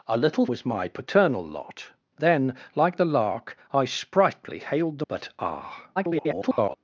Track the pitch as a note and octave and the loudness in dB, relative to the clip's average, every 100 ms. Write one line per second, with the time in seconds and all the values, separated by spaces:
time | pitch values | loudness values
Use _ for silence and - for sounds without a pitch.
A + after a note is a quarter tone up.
0 | - A#2 D3+ - B3 A#2 B2+ G#2 F#2 - | -2 0 2 2 0 0 -2 -2 -4 -8
1 | - G3 F3+ A2 D#2+ D2+ - - - _ | 2 4 4 2 -6 -10 -12 -16 -20 _
2 | _ - D#3 D#3 C3 - - - E3+ F3 | _ -2 2 4 2 -2 -8 2 2 2
3 | F3 C#3 G#2 G#2 - - _ C#3 B2+ - | 2 2 0 -2 -8 -20 _ 0 0 -4
4 | - F#3+ F3+ - - E2 - C#3+ E3 C#3+ | 0 4 2 2 -12 -12 -4 -2 -2 -4
5 | D3+ F2+ - - F2+ D2 - - - F#3 | -6 -8 -10 -6 -6 -6 -12 -16 -6 -4
6 | F#3+ E3 - - - - G2+ - | -2 -2 -2 -2 -2 0 0 0